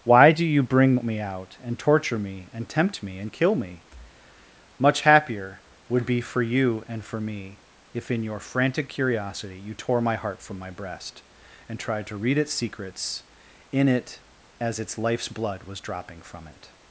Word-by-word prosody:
Why 125 +5 +11
do 165 +1 +1
you 145 -3 +4
bring 130 0 +5
me 110 -2 -2
out, 95 -2 -8
and 120 -1 -6
torture 150 -5 +3
me, 95 -3 -8
and 115 0 -9
tempt 165 - 0
me, 95 -1 -9
and 105 +2 -8
kill 180 +6 +3
me 90 - -7 1.0
Much 145 +2 +5
happier 115 -11 +5 0.3
would] 125 0 0
be 120 -1 +1
for 125 +1 -2
you 120 -1 +1
and 110 -3 -9
for 110 0 -7
me 100 -2 -9 0.3
if 120 - -8
in 115 -3 -1
your 110 -1 -6
frantic 130 +6 -1
curiosity 105 -7 -3
you 105 +3 -11
tore 120 -1 0
my 115 -1 +1
heart 100 -3 -7
from 100 - -11
my 95 0 -11
breast 90 - -11 0.5
and - - -8
tried 105 -2 -4
to 105 -1 -9
read 125 +7 +1
its 150 0 +1
secrets 100 -5 -4 0.5
in 140 0 +3
it 125 -2 0 0.4
as 115 -2 -3
its 110 - -6
life's 115 +1 -1
blood 110 -4 -6
was 100 +1 -10
dropping 90 -4 -10
from 80 -1 -16
it. 75 - -22
115 Hz, 185 wpm, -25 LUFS, 100-130 Hz, 1.0 s, Why